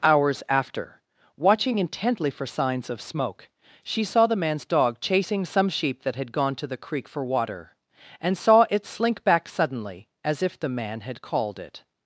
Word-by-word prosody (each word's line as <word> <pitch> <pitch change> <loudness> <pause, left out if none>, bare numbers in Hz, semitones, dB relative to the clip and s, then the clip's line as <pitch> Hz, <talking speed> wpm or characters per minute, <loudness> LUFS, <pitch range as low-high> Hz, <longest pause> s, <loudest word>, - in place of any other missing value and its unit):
Hours 145 -3 +5
after, 135 -2 -1 0.4
watching 210 - +4
intently 190 - -1
for 135 - -7
signs 130 0 -2
of 120 -4 -6
smoke, - - -6 0.3
she 220 - -1
saw 225 +3 +5
the 230 0 +1
man's 155 - -2
dog 120 -1 +2
chasing 190 - +1
some 195 +2 +2
sheep 140 -6 -2
that - - -2
had 130 -2 -6
gone 135 0 0
to 145 +3 -7
the 130 -1 -7
creek 140 +1 -7
for 145 - -6
water, 115 -10 -3 0.4
and 180 +3 0
saw 225 +5 +8
it 205 0 0
slink 230 -1 -1
back 170 -1 +4
suddenly, 110 - -3 0.2
as 150 -1 -1
if 185 -1 -2
the 155 - -3
man 115 -3 -5
had 125 +2 -10
called 105 -2 -3
it. - - -14
150 Hz, 185 wpm, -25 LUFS, 125-195 Hz, 0.4 s, saw